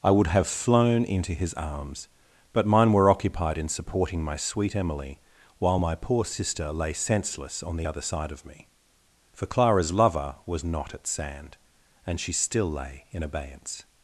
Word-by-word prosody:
I 95 - +6
would 100 +1 +6
have 95 -2 +3
flown 120 -1 +4
into 95 -3 -2
his 85 0 -4
arms, 75 -3 -8 0.5
but 110 - +3
mine 110 +1 +7
were 100 -1 +7
occupied 95 -5 +1
in 80 -1 -5
supporting 90 +1 -2
my 75 -1 -4
sweet 100 +7 -2
Emily, 75 -8 -5 0.4
while 90 0 +3
my 85 -2 0
poor 115 +6 0
sister 75 - -3
lay 80 -1 -3
senseless - - -2
on 85 -1 -6
the 80 -1 -4
other 80 - -5
side 75 0 -4
of - - -15
me; - - -20 0.7
for - - -7
Clara's 100 -9 +3
lover 75 -11 +3
was 85 -1 -5
not 80 -4 -5
at - - -15
sand, 70 -1 -5 0.5
and - - -4
she - - -4
still 105 -8 +1
lay 65 -2 -9
in 85 - -7
abeyance. 70 -3 -9
85 Hz, 175 wpm, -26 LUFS, 75-100 Hz, 0.7 s, mine